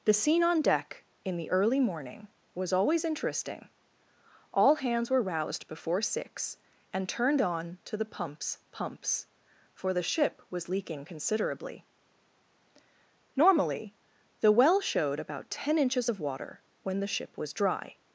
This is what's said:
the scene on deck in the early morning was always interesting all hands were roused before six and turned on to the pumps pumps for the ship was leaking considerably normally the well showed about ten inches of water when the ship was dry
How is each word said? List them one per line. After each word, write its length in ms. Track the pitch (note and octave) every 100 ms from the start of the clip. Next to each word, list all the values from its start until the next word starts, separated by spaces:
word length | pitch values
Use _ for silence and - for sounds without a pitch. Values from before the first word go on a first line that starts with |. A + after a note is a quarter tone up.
the 100 | -
scene 280 | G3+ D4+ E4+
on 220 | E4+ E4
deck 420 | A3+ D3 - - _ _
in 140 | F#3+ F3
the 140 | E3
early 280 | F#3 G#3 C4+
morning 480 | A#3+ D#3+ C3 - G#3+ _ _
was 180 | - F#3
always 320 | F#3 A3 E4
interesting 640 | D#4+ D#4 E3 C#3+ - A2+ - _ _ _ _ _ _ - _
all 260 | G3+ A3+ D4+
hands 340 | C4 A#3 A#3
were 100 | C4
roused 460 | F#3+ E3 D#3 - -
before 340 | D#3 - F3+
six 560 | A3 - - - - - _ _ _
and 160 | F#3+ F#3
turned 320 | - B3+ D4
on 380 | F#3+ E3+ E3+ F3+
to 100 | -
the 140 | G3 A#3
pumps 480 | - E3 D3+ - - _
pumps 540 | - F3 C3 - - - _ _ _ _
for 180 | - F#3+
the 100 | F3
ship 400 | E3+ - C#4+ - _
was 200 | F3+ -
leaking 340 | G3 - D3
considerably 840 | D3 D#3+ - G#3+ F3 C#3+ - - _ _ _ _ _ _ _ _ _ - _ _ _ _ _
normally 600 | - F4 E4 E3 C#3+ G#3 _ _ _ _ _
the 100 | G#3+
well 300 | G#3+ C#4+ G4
showed 380 | - F#3 D3 C#3+
about 300 | - C#3+ -
ten 300 | - C#4+ D#4+
inches 320 | C4 B3+ A#3
of 100 | F#3+
water 420 | D3 C3+ - - _ _
when 160 | F#3+ F#3+
the 80 | G3
ship 300 | - - -
was 160 | D3+
dry 420 | - G3 D#3 - - _